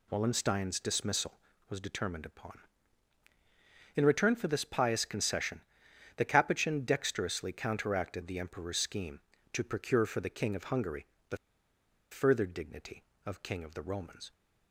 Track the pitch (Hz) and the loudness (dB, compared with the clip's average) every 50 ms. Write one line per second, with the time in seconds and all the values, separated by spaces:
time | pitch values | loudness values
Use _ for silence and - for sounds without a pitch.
0 | _ _ 104 101 107 117 117 - - - 98 98 98 92 90 - - 107 - - | _ _ 0 2 2 2 2 2 2 2 2 2 0 -2 -4 -4 -2 -2 -2 -2
1 | - 104 98 - - - - _ _ _ _ _ _ _ 107 95 98 101 - - | -2 -2 -2 -2 -2 -4 -10 _ _ _ _ _ _ _ -10 -8 -8 -8 -4 -4
2 | 113 95 87 82 76 - _ - - 90 - - - _ _ _ _ _ _ _ | -4 -4 -4 -6 -10 -12 _ -16 -18 -18 -18 -18 -20 _ _ _ _ _ _ _
3 | _ _ _ _ _ - _ _ _ _ _ _ _ _ - - - - _ - | _ _ _ _ _ -20 _ _ _ _ _ _ _ _ -20 -20 -20 -6 _ 6
4 | 143 147 147 - 208 214 240 233 - 165 147 139 - - - - 127 117 113 113 | 6 6 6 8 4 4 4 4 0 0 0 -2 -2 -4 2 2 4 4 4 0
5 | - - - 104 - - - 85 - - - 82 - _ _ _ _ - - - | 0 -2 -2 -2 0 0 0 0 -2 -4 -6 -10 -18 _ _ _ _ -20 -20 -20
6 | - - - - 120 - - 143 156 - 170 - - 165 156 147 127 - 139 - | -20 -20 -4 -4 -2 6 6 6 6 6 0 0 2 0 0 0 2 2 0 0
7 | - - - - 92 87 - - - 95 90 - - 110 110 101 - 107 101 92 | 0 -4 -2 -2 -2 -2 -2 -4 -6 -6 -6 -4 -2 -2 -2 0 0 0 0 0
8 | 87 - - 92 85 87 92 90 90 90 - 95 85 87 82 - - - - 104 | 0 -2 -6 -10 -8 -6 -6 -6 -6 -6 -8 -8 -8 -4 -2 -2 -2 -2 -2 -6
9 | 92 80 69 - _ _ _ _ _ _ - - 113 - - 101 - - 127 117 | -6 -6 -10 -12 _ _ _ _ _ _ -4 -4 -2 -2 -4 -6 0 4 4 4
10 | 110 - - 107 92 92 _ - 131 110 101 90 - - 135 131 107 87 73 71 | 4 4 0 -4 -4 -4 _ -2 -2 -2 -2 -4 -2 -2 0 0 0 -2 -6 -8
11 | - _ _ _ _ _ 101 - _ _ _ _ _ _ _ _ _ _ _ _ | -10 _ _ _ _ _ -10 -10 _ _ _ _ _ _ _ _ _ _ _ _
12 | _ _ - - - 135 131 113 104 90 87 87 78 73 65 76 _ - - - | _ _ -4 2 6 6 6 6 4 -2 -2 -8 -8 -8 -12 -14 _ -14 -16 -16
13 | _ _ _ _ _ 104 98 - - - 104 87 80 78 80 - 76 87 98 101 | _ _ _ _ _ -10 -8 -8 -6 -6 -6 -6 -6 -8 -10 -8 -6 -4 -6 -6
14 | 85 82 - - - - _ _ _ _ _ _ _ _ | -6 -10 -14 -18 -18 -20 _ _ _ _ _ _ _ _